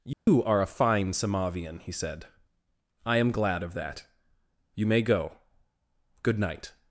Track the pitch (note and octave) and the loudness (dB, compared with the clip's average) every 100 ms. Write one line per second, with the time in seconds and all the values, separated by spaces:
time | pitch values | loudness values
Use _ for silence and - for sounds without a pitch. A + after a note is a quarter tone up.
0 | A2+ - - C#3 A2 G#2 F#2+ - A#2+ G#2+ | -10 0 4 4 4 2 2 2 2 4
1 | F#2+ F2+ G#2+ G2 F#2 F2 E2 E2 - F2 | 0 -2 -2 -2 -2 -4 -10 -12 -12 -8
2 | E2 D#2 - _ _ _ _ _ _ _ | -8 -8 -16 _ _ _ _ _ _ _
3 | A#2 A#2 A#2+ A2+ G#2 F2 F2 E2+ D2+ - | -2 0 2 0 0 -2 -6 -8 -10 -12
4 | - _ _ _ _ _ _ - G#2+ A2+ | -18 _ _ _ _ _ _ -4 2 2
5 | A2+ G2+ D#2 - _ _ _ _ _ _ | 4 0 0 -10 _ _ _ _ _ _
6 | _ _ - A2 F#2 D#2 - _ _ | _ _ -2 0 -2 -4 -14 _ _